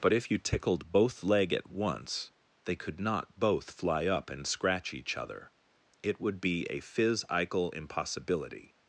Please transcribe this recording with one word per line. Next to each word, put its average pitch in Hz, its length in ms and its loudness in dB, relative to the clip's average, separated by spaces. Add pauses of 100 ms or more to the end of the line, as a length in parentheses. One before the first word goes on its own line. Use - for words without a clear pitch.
But 95 120 6
if 113 180 0
you 107 60 4
tickled 85 580 0
both 107 320 4
leg 98 300 4
at - 160 -4
once 90 600 -4 (360)
they 90 80 0
could 87 240 -8
not 104 400 -4
both 101 320 2
fly 82 340 0
up 90 240 0
and 69 160 -8
scratch - 480 0
each - 240 -8
other. 50 340 -10 (520)
It 101 180 -2
would 101 200 0
be 87 240 2
a 71 160 -4
phys 113 460 2
ical 87 460 0
impossibility. 76 1040 -4 (140)